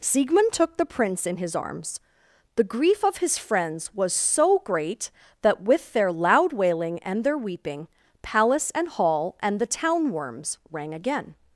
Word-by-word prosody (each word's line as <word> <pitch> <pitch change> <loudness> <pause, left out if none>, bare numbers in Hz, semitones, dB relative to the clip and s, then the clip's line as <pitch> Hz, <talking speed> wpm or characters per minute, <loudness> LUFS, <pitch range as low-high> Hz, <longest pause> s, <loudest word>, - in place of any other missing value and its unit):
Siegmund 335 - +4
took 330 -4 +1
the 340 - +2
prince 190 - -2
in 175 +1 -3
his 175 -2 -5
arms; - - -6 0.6
the 230 - +4
grief 325 - +1
of 400 -1 +2
his 350 -4 +1
friends 165 -5 -3
was 190 -3 -1
so 315 - +5
great 180 +1 -3 0.3
that, 210 -5 +3
with 265 - +1
their 205 -6 +2
loud 175 - +4
wailing 170 -5 0
and 200 +4 -4
their 285 +2 +1
weeping, 175 - -8 0.3
palace 255 +6 +2
and 330 +3 -2
hall 170 - 0
and 205 0 -1
the 235 - +1
town 325 +4 0
Worms 145 - -6
rang 155 -1 -8
again. 255 - -5
215 Hz, 165 wpm, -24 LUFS, -, 0.6 s, so